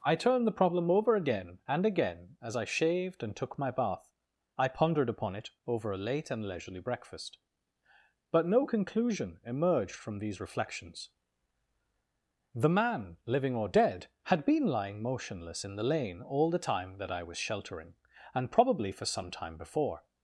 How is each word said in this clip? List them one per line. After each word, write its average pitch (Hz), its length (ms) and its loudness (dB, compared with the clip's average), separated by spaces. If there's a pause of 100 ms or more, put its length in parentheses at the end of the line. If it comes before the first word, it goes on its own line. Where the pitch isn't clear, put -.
I 156 120 6
turned 247 320 4
the 202 100 0
problem 175 320 4
over 220 260 6
again 101 520 -2
and 160 180 2
again 98 560 0
as 117 160 -6
I 117 100 0
shaved 180 580 0
and 107 120 -6
took - 220 -6
my 135 140 -2
bath. 104 420 -2 (420)
I 131 120 2
pondered 147 420 4
upon 101 260 -4
it 107 140 -10 (160)
over 113 260 -2
a 95 60 -2
late 123 320 -4
and 110 180 -4
leisurely 92 320 -8
breakfast. - 600 -8 (920)
But 165 140 4
no 226 220 4
conclusion 202 760 0
emerged 131 520 2
from 104 240 -8
these 104 200 -4
reflections. - 680 -8 (1400)
The 120 160 4
man, 175 560 2
living 131 300 0
or 107 140 0
dead, 107 380 4 (180)
had 185 200 2
been 302 220 4
lying 104 340 -2
motionless 104 640 -6
in 98 140 -8
the 104 60 -2
lane 117 380 -2
all 147 300 0
the 175 80 0
time 95 380 -4
that 98 140 -6
I 87 120 -4
was 85 140 -10
sheltering, 95 580 -8 (380)
and 127 180 -2
probably 196 400 4
for - 140 -10
some 90 260 -6
time 82 260 -10
before. 101 480 -6 (180)